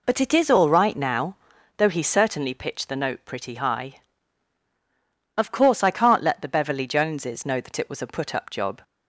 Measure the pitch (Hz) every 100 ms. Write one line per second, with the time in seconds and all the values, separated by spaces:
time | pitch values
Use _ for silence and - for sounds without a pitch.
0 | - 247 269 320 311 233 156 165 208 -
1 | 135 120 160 - _ _ _ - 208 165
2 | - 202 220 151 135 131 - - - 135
3 | 135 - - 127 - 117 135 117 131 -
4 | _ _ _ _ _ _ _ _ _ _
5 | _ _ _ - 226 - 269 220 190 -
6 | 240 226 160 - 139 156 151 139 131 147
7 | 156 151 127 117 139 131 - - - 135
8 | 123 - - 107 - - 98 - _ _